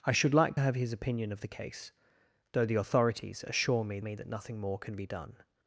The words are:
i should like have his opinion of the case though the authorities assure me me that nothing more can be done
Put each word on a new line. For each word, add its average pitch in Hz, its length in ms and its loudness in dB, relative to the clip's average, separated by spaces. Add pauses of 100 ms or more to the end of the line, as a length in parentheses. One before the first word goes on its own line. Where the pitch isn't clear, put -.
i 131 100 2
should 139 200 4
like 156 260 6
have 135 140 4
his 123 180 -2
opinion 113 400 -2
of 101 100 -8
the 107 60 -8
case - 440 -10 (600)
though 120 140 4
the 113 80 0
authorities 107 720 2
assure 117 400 2
me 101 160 -4
me 107 160 -6
that 107 140 -10
nothing 110 300 -8
more 98 200 -4
can 107 180 -8
be 98 100 -6
done 90 300 -10 (300)